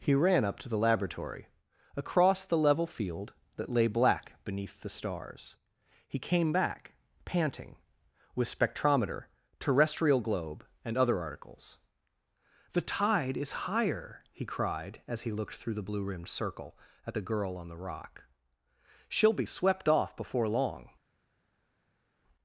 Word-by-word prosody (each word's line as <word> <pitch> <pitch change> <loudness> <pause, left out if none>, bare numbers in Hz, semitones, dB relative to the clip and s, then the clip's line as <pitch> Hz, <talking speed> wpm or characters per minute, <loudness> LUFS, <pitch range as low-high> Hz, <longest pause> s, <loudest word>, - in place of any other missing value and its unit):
He 140 - +4
ran 175 - +5
up 100 -1 -1
to 130 - -9
the 110 -2 0
laboratory, 110 -6 0 0.5
across 185 +6 +4
the 170 -3 +1
level 155 +2 +4
field 100 - -6 0.2
that - - -5
lay 120 -1 +4
black 115 +3 +2
beneath 100 -2 -7
the - - -7
stars. - - -6 0.5
He - - -4
came 170 -3 +2
back, - - -1 0.3
panting, 155 - -2 0.6
with 125 -1 0
spectrometer, 130 - +1 0.3
terrestrial 145 0 +4
globe, 85 -9 -4 0.2
and 115 +1 -3
other 120 -6 +4
articles. 80 -3 -11 0.9
"The 175 - +2
tide 195 -13 +1
is 145 +4 -2
higher!" 205 -2 -1
he - - -7
cried 90 +7 -4
as 120 -2 -4
he 115 -3 -3
looked 105 0 -5
through 115 - -5
the 105 -1 -6
blue 105 -1 -3
rimmed 95 -3 -6
circle - - -6 0.3
at - - -6
the 100 -4 -3
girl 100 -4 -2
on 85 -1 -11
the 85 +2 -11
rock. 95 - -10 0.8
"She'll 215 +1 +6
be - - -2
swept 190 -2 +1
off 155 - +4
before 120 -4 -1
long!" 110 - -1
120 Hz, 140 wpm, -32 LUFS, 100-155 Hz, 0.9 s, She'll